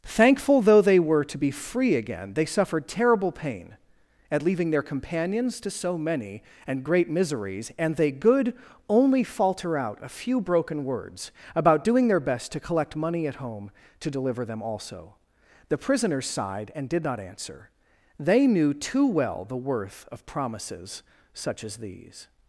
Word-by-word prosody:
Thankful 270 +4 +6
though 215 -1 +9
they 200 -2 +7
were 155 -3 +3
to 150 - -9
be 140 - 0
free 235 - 0
again, 100 -3 -6
they 155 - +1
suffered 160 -1 -1
terrible 225 -3 +3
pain 130 - -9 0.6
at 150 0 0
leaving 175 -1 0
their 150 -2 +2
companions 175 - -3
to 205 - -6
so 180 -2 -4
many 120 -11 -5 0.2
and 130 0 -5
great 170 +2 +2
miseries, 135 - -3
and 160 -1 -1
they 155 -3 +2
good 240 - +3 0.3
only 255 +3 +5
falter 190 -6 -1
out 125 -8 -4
a 130 - -12
few 250 - -3
broken 165 -6 -1
words 130 -1 -7 0.2
about 160 -3 +5
doing 240 +2 +4
their 190 -5 +4
best 130 -3 -4
to 150 - -6
collect 160 -2 -3
money 165 +1 -2
at 135 - -6
home 110 -6 -11 0.3
to 155 - -5
deliver 130 -3 -4
them 110 -1 -9
also. 110 -4 -10 0.5
The 155 - -1
prisoners 225 - 0
sighed 100 +2 -6
and 140 -4 -7
did 170 +2 -2
not 125 -7 -3
answer: 95 -2 -13 0.5
they 235 +10 +5
knew 165 - +4
too 260 - 0
well 255 - -1
the 130 - -9
worth 125 -6 -6
of - - -16
promises - - -8 0.3
such - - -7
as 110 -1 -9
these. 105 -6 -16
160 Hz, 170 wpm, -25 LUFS, 130-200 Hz, 0.6 s, though